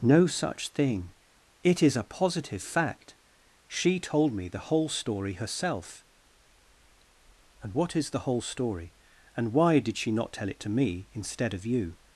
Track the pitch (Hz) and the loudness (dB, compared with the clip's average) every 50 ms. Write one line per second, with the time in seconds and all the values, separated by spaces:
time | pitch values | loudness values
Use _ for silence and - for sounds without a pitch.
0 | 120 117 139 165 180 160 - - - - - - - - _ - 147 131 113 95 | 8 8 8 8 8 6 2 -2 -4 -4 -4 -6 -10 -6 _ 0 0 0 0 -2
1 | 90 85 - _ _ _ _ _ _ _ _ _ - 175 180 - 165 143 - 123 | -6 -10 -16 _ _ _ _ _ _ _ _ _ 2 2 4 6 6 6 6 4
2 | 104 _ - - 190 180 170 165 135 - 107 92 - - - 165 165 123 - _ | -4 _ -2 0 0 0 0 -4 -6 -6 -10 -10 -8 -2 0 0 0 0 -4 _
3 | - - - _ _ _ _ _ _ _ _ _ _ _ - - - 175 185 180 | -18 -20 -20 _ _ _ _ _ _ _ _ _ _ _ -8 0 2 2 2 2
4 | - - - 151 156 147 113 98 90 87 - 101 - - 160 160 160 147 - - | -4 0 2 2 2 2 2 -2 -6 -6 -8 -10 -4 0 0 0 0 0 -4 -6
5 | - 127 104 98 98 98 95 - 120 104 - - 185 180 143 92 85 - - - | -4 -4 -4 -2 -2 -4 -4 -6 -8 -8 -6 -4 -4 -4 -4 -4 -8 -12 -18 -20
6 | _ _ _ _ _ _ _ _ _ _ _ _ _ _ _ _ _ _ _ _ | _ _ _ _ _ _ _ _ _ _ _ _ _ _ _ _ _ _ _ _
7 | _ _ _ _ _ - - _ _ _ _ - - 107 92 135 175 170 - 165 | _ _ _ _ _ -20 -20 _ _ _ _ -14 -14 -4 -2 -2 -2 0 0 -4
8 | 143 - - - - 143 123 120 - - - - 127 117 101 85 85 85 _ - | -2 -2 -6 -4 -2 0 -2 -2 -2 -6 -4 -4 -2 -2 -2 -4 -8 -12 _ -20
9 | _ _ _ _ _ - _ - 117 113 107 147 165 170 160 143 110 113 107 - | _ _ _ _ _ -12 _ -4 -4 2 4 4 6 6 6 4 2 2 -4 -4
10 | - 120 107 113 - - - - 107 98 - _ - 107 104 123 139 104 87 90 | -2 -2 -2 -2 -2 -4 -8 -8 -8 -8 -8 _ -6 -2 0 0 0 0 -2 -6
11 | 98 - - 117 98 - - - - 117 104 92 95 113 123 123 98 82 85 _ | -10 -10 -12 -10 -10 -10 -6 -4 -4 -4 -4 -6 -4 -2 0 0 -2 -2 -6 _
12 | _ _ _ | _ _ _